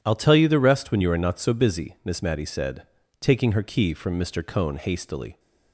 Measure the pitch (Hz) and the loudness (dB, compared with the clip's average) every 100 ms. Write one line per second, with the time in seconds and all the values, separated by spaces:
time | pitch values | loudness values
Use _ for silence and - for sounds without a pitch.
0 | 107 110 151 156 156 151 127 135 - 110 | -2 2 6 6 6 4 4 2 0 0
1 | 90 85 87 - - 117 123 85 67 - | 2 2 0 -2 -2 2 0 0 -10 -10
2 | 98 85 90 76 73 - 67 64 _ _ | -8 -4 -4 -4 -6 -6 -6 -6 _ _
3 | _ _ - 127 120 104 101 - 92 78 | _ _ 0 2 2 0 -2 -2 -2 -2
4 | 95 87 87 - - 104 80 69 - 87 | -4 -4 -4 -6 -6 -4 -4 -4 -6 -6
5 | - 69 55 - _ _ _ | -6 -10 -10 -16 _ _ _